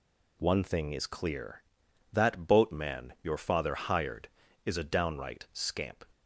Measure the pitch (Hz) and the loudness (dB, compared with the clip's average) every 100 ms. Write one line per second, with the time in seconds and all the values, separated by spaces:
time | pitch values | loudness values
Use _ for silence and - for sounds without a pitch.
0 | _ _ _ _ 85 98 92 87 76 71 | _ _ _ _ 2 4 2 -2 -2 -6
1 | - - 87 69 55 - _ _ _ _ | -6 -4 -4 -4 -8 -14 _ _ _ _
2 | _ 107 113 90 82 104 113 76 76 65 | _ 2 2 0 6 8 8 0 -6 -6
3 | 62 - - 78 - 85 76 69 - 90 | -12 -10 -4 -4 0 0 0 -4 0 0
4 | 71 55 - _ _ _ - 87 76 92 | 0 -8 -16 _ _ _ -4 -4 0 0
5 | 85 73 65 - - - - - 69 - | 0 -2 -8 -12 -16 -8 -6 -6 -10 -12
6 | - _ | -20 _